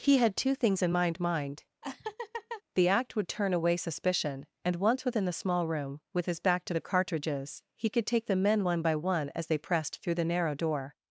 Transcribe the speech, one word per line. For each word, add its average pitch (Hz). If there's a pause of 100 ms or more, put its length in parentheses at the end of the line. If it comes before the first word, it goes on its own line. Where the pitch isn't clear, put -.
He 277
had 233
two 269
things 202
in 175
mind 175
mind; 151 (1080)
the 175
act 220
would 208
turn 196
away 170
suspicion, 151 (200)
and 175
once 208
within 226
the 185
small 180
room, 147 (120)
with 180
his 170
back 180
to -
the 165
cartridges, 151 (140)
he 220
could 233
take 233
the 196
men 202
one 175
by 160
one 156
as -
they 151
pressed -
through 170
the 170
narrow 165
door. 143 (160)